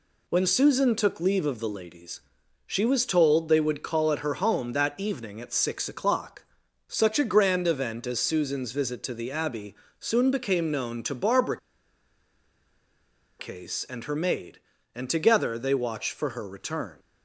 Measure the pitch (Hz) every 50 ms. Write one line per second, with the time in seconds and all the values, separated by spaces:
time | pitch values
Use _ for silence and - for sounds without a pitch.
0 | _ _ _ _ _ _ - 180 190 180 - - 269 294 262 254 277 247 226 -
1 | 208 202 202 - 165 190 202 196 151 147 123 107 113 107 104 98 90 87 90 85
2 | 85 85 - - _ _ _ _ _ _ _ _ _ - - 185 214 240 277 233
3 | 202 - - 180 165 151 151 165 165 156 160 160 151 156 151 135 - - 160 160
4 | 156 156 151 - 143 151 139 - 180 226 202 147 123 120 120 139 143 147 - -
5 | 196 214 185 123 113 104 101 110 117 - - - - 143 120 - - - 127 -
6 | - 196 180 110 82 - - - _ _ _ _ _ _ _ _ _ _ - -
7 | 220 220 220 294 285 202 170 208 196 190 185 180 180 170 151 131 135 117 110 117
8 | - 123 127 - - - 160 156 147 131 139 135 127 113 120 143 135 113 123 120
9 | - - 123 113 117 123 139 156 160 156 113 110 104 104 - - - _ _ _
10 | - - - 240 254 269 254 262 - 202 190 175 165 160 147 139 123 117 117 117
11 | 113 - 143 123 160 214 247 262 220 151 123 - _ _ _ _ _ _ _ _
12 | _ _ _ _ _ _ _ _ _ _ _ _ _ _ _ _ _ _ _ _
13 | _ _ _ _ _ _ _ _ - - 101 90 90 82 - - - - 131 120
14 | 113 147 147 151 170 185 156 107 87 85 - - _ _ _ _ _ _ _ 123
15 | 127 123 - 160 156 226 226 208 143 120 113 117 120 135 139 127 123 117 110 107
16 | - - - - 156 135 113 123 107 95 95 98 - - 156 160 123 90 78 -
17 | _ _ _ _